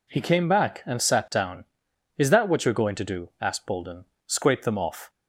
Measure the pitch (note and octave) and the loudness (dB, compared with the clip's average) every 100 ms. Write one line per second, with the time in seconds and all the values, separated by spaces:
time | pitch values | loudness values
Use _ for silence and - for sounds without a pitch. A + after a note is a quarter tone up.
0 | _ C#3 - F3 E3+ G3+ C3+ - - A#2+ | _ -6 2 2 4 2 2 -4 -6 -2
1 | - A#2+ - A2 F#2 F2+ - _ _ _ | 2 0 0 -2 -2 -8 -18 _ _ _
2 | _ - C#3 G#3+ G#3 D#3 C3 A2+ G#2+ G2 | _ -2 4 4 4 0 0 2 0 -2
3 | G2 F2+ F2 _ G2+ - - F#2 F2+ F2 | -6 -6 -8 _ -6 -6 -8 -8 -8 -14
4 | - _ - - D3 B2+ - G#2 E2 - | -18 _ -8 0 2 2 -2 -2 -4 -8
5 | - _ | -20 _